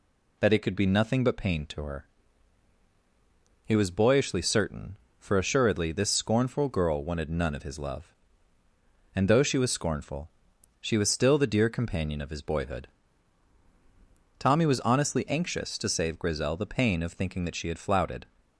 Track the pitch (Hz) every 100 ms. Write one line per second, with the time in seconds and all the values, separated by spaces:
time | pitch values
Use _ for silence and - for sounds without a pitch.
0 | _ _ _ _ 107 104 - 92 98 101
1 | 113 131 123 - 98 80 73 - 73 71
2 | - _ _ _ _ _ _ _ _ _
3 | _ _ _ _ _ _ - 107 95 90
4 | 113 139 - 95 - 113 92 53 52 95
5 | _ _ - 98 90 139 117 87 82 80
6 | 104 - - 110 127 - 143 98 87 76
7 | 76 85 76 82 85 69 73 71 71 69
8 | - _ _ _ _ _ _ _ _ _
9 | _ 95 95 113 143 139 127 - 87 76
10 | - 69 73 _ _ _ _ _ - 110
11 | 104 - 127 147 135 107 113 120 117 85
12 | 78 73 73 76 - 76 65 64 - _
13 | _ _ _ _ _ _ _ _ _ _
14 | - _ _ _ 131 151 160 127 110 131
15 | 143 131 - 147 175 - - - 107 -
16 | 82 78 85 76 76 85 104 - 123 85
17 | 85 - 92 95 87 - 82 80 - 95
18 | 78 60 - _ _